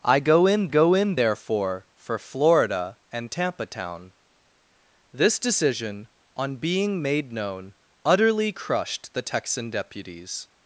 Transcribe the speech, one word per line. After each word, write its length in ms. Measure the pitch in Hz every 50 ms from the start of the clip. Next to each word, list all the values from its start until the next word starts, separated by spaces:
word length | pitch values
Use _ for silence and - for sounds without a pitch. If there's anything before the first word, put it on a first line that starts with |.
| -
I 160 | 123 131 143
go 280 | 135 151 156 170 180
in 220 | 190 202 214 202
go 280 | 147 143 151 160 170 185
in, 220 | 190 208 208 180
therefore, 720 | 135 120 110 107 - - - 113 104 98 95 92 92 - _ _
for 220 | _ - - 117 104
Florida 800 | - - - 131 143 160 170 156 120 101 101 92 90 92 117 _ _ _
and 220 | - 120 117 113
Tampa 340 | - 175 180 180 175 - 113
Town." 460 | - - 110 92 87 87 85 90 95 _ _ _ _ _ _ _ _ _ _ _ _ _ _ _ _ _ _ _ _
This 280 | - 127 160 220 - -
decision, 640 | - 247 214 - 165 139 120 - 117 107 104 101 107 _ _ _ _ _ _
on 220 | - 135 139 135 120
being 440 | 135 165 180 190 202 208 202 180
made 300 | 147 139 143 151 147 127
known, 420 | 113 113 104 101 95 95 95 98 - _ _ _ _ _ _
utterly 480 | 143 180 190 220 226 220 214 214 214
crushed 600 | 202 - - - 135 107 92 - - - - -
the 100 | _ 127
Texan 480 | 117 - - 117 - - - 127 117 117
deputies. 760 | 107 104 98 _ - 101 92 95 85 85 87 92 - - - _ _ _ _